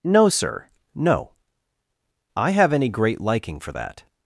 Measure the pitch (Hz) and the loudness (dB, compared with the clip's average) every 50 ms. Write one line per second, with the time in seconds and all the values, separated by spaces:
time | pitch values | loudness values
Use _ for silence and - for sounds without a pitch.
0 | - 170 196 220 220 202 - - - 67 - 92 - _ _ _ _ _ _ - | 0 4 4 6 6 4 2 0 -4 -6 -6 -10 -14 _ _ _ _ _ _ -4
1 | 147 175 131 71 - - _ _ _ _ _ _ _ _ _ _ _ _ _ _ | 0 0 0 0 -2 -12 _ _ _ _ _ _ _ _ _ _ _ _ _ _
2 | _ _ _ _ _ _ _ - 113 170 196 202 196 156 151 143 135 123 101 110 | _ _ _ _ _ _ _ -4 -2 0 4 4 4 4 4 0 0 0 0 0
3 | 110 113 113 - 95 107 113 113 - - 78 67 - - - 62 57 50 - - | 0 0 0 -2 -2 -2 -2 -2 -4 -8 -12 -12 -12 -12 -10 -10 -10 -10 -12 -18
4 | _ _ _ _ _ | _ _ _ _ _